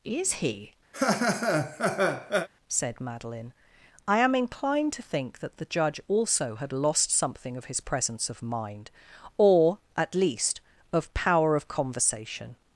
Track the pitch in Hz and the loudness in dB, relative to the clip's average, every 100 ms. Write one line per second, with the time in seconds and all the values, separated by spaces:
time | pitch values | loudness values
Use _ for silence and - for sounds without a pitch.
0 | - 262 370 - 151 101 104 _ _ - | -4 -4 -2 -2 -2 -4 -14 _ _ -2
1 | 240 - 233 - - 156 135 - 220 - | 0 2 0 0 0 0 -2 -4 -4 0
2 | 180 131 - 202 165 _ _ - 127 117 | 0 -2 -2 -2 -2 _ _ -4 -4 -6
3 | 127 117 117 117 117 _ _ _ - - | -10 -10 -10 -12 -14 _ _ _ -20 -10
4 | - 208 254 262 247 - 277 294 302 - | 0 2 4 2 -2 -2 -2 0 0 -4
5 | - 151 127 - 143 - 156 170 156 143 | -6 -4 -4 -10 -14 -10 -6 0 0 -2
6 | - 202 226 - 131 110 139 135 147 151 | -2 0 2 0 -2 -6 -6 0 2 2
7 | - - 143 - 127 123 - 127 - 135 | 2 2 0 -4 -10 -10 -8 -8 -4 -2
8 | - 113 - 113 117 117 104 104 107 - | -2 -4 -8 -6 -6 -4 -6 -10 -18 -20
9 | - - - - 208 180 160 202 _ - | -20 -20 -10 6 8 8 6 2 _ -4
10 | 160 180 185 107 - - _ _ _ 170 | -2 2 2 0 -4 -4 _ _ _ -2
11 | - - 196 170 160 151 - - 131 120 | -2 -2 2 4 4 2 0 -4 -2 0
12 | - 110 110 - 117 120 _ | -2 -2 -12 -12 -14 -16 _